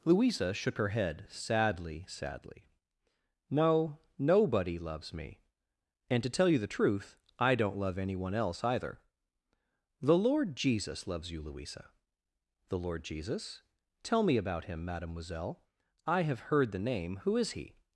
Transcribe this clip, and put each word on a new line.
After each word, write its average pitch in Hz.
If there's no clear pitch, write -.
Louisa 180
shook -
her 104
head 98
sadly 95
sadly. -
"No, 160
nobody 139
loves 80
me. 76
And 120
to 127
tell 185
you 160
the 104
truth, 113
I 127
don't 104
love 95
anyone 92
else 107
either." 113
"The 151
Lord 233
Jesus 110
loves 85
you, 82
Louisa." 71
"The 92
Lord 85
Jesus? 90
Tell 226
me 156
about 90
Him, 82
mademoiselle; 85
I 175
have 147
heard 139
the 95
name 95
who 202
is 240
He?" -